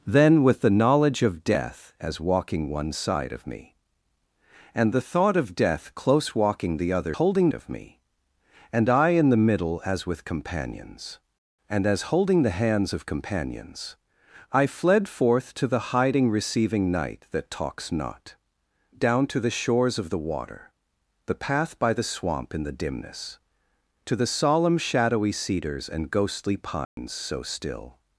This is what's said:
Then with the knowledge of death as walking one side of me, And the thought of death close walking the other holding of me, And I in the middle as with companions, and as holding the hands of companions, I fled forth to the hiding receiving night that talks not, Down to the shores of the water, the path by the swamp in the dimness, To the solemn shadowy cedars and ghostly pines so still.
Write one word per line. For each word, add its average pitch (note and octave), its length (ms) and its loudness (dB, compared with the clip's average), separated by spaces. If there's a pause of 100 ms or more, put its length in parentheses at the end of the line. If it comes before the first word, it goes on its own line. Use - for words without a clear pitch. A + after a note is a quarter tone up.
Then D3+ 360 6
with B2+ 200 4
the A2+ 100 4
knowledge C3 500 4
of F2+ 220 0
death C2 560 -4
as D#2+ 200 -6
walking F2 500 -2
one D2+ 220 -4
side C#2+ 400 -4
of A#1 140 -12
me, - 300 -14 (1000)
And A2+ 200 2
the B2+ 140 0
thought F#3 300 2
of G#2+ 180 -2
death E2+ 400 0
close C#3+ 380 0
walking G#2 440 0
the F2 160 -2
other E2 220 -2
holding F3+ 400 2
of - 160 -8
me, G#1+ 320 -14 (720)
And A2+ 160 2
I C#3+ 220 4
in E3 200 4
the A2+ 140 6
middle F2 400 2
as F#2+ 220 -4
with E2+ 180 -6
companions, A#1+ 960 -8 (480)
and G2+ 180 0
as G2+ 180 2
holding F3+ 400 2
the F#2 140 0
hands G#2+ 360 0
of E2 120 -6
companions, C#2 920 -6 (560)
I C#3 140 4
fled G3 420 2
forth B2 480 2
to C3+ 120 -2
the A#2+ 260 -2
hiding C3 360 4
receiving G#2 600 0
night C#2+ 420 -4
that D#2 180 -4
talks - 420 -6
not, C#2 440 -6 (640)
Down B2+ 300 2
to - 120 -4
the G#2+ 120 0
shores B2 460 0
of F#2 100 -6
the F2+ 100 -4
water, C#2 540 -8 (540)
the - 100 -2
path D3 420 -4
by A#2 140 2
the A2+ 120 -2
swamp D2+ 500 -4
in D#2+ 100 -4
the D2 80 -6
dimness, C2 680 -8 (680)
To A#2+ 100 -2
the A#2+ 100 0
solemn E3 520 2
shadowy A#2 560 0
cedars D#2 560 -4
and D#2+ 200 -4
ghostly G2+ 460 -2
pines - 560 -8
so - 300 -8
still. A#1+ 580 -10 (200)